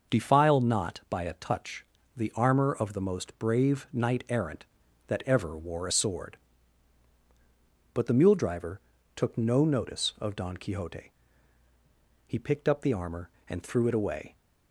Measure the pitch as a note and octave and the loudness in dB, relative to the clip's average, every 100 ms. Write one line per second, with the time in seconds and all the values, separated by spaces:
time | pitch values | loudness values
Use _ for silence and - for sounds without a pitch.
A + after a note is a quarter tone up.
0 | _ A#2 - C#3 D3+ C#3 A#2+ A2 E2+ - | _ 0 4 6 6 6 4 2 -2 -8
1 | _ F#2+ F2 - - G2+ - - _ _ | _ -4 -4 -8 -4 -6 -4 -16 _ _
2 | _ - A2 - B2+ C3+ C#3 - G2+ G2+ | _ -6 -6 2 4 4 2 0 -4 -2
3 | F#2+ F#2 - _ A2 A#2 C3+ C#3 - B2 | -4 -6 -8 _ 0 2 2 0 -4 -2
4 | A#2+ B2 - A#2+ E2 D#2+ - _ _ _ | 0 -2 -2 -2 -2 -10 -20 _ _ _
5 | - G#2+ - C3 E2 D#2+ E2 E2+ F2+ - | -6 -4 2 0 0 -8 -8 -6 -2 0
6 | A2 F2 - - _ _ _ _ _ _ | 0 -4 -10 -16 _ _ _ _ _ _
7 | _ _ _ _ _ _ _ _ _ - | _ _ _ _ _ _ _ _ _ -4
8 | A2 B2 F#3 G3+ E2+ F2 E2+ G2 _ _ | 2 6 6 4 0 -4 -8 -12 _ _
9 | _ - B2+ - A2+ B2+ D#3+ C3 - - | _ -4 -4 0 2 2 2 0 -2 -4
10 | - - G#2+ G#2 F#2 F#2 - G2+ E2 - | -6 -4 -8 -6 -8 -8 -8 -6 -6 -10
11 | - _ _ _ _ _ _ _ _ _ | -18 _ _ _ _ _ _ _ _ _
12 | _ _ _ A2 - D3 - C#3+ D3 G#2 | _ _ _ -8 -2 0 0 0 0 -2
13 | E2+ E2+ F2 _ - F#2 - B2 A#2 A2+ | -4 -8 -12 _ -10 -10 -2 0 2 2
14 | G2 D2+ - _ _ _ _ | -2 -4 -10 _ _ _ _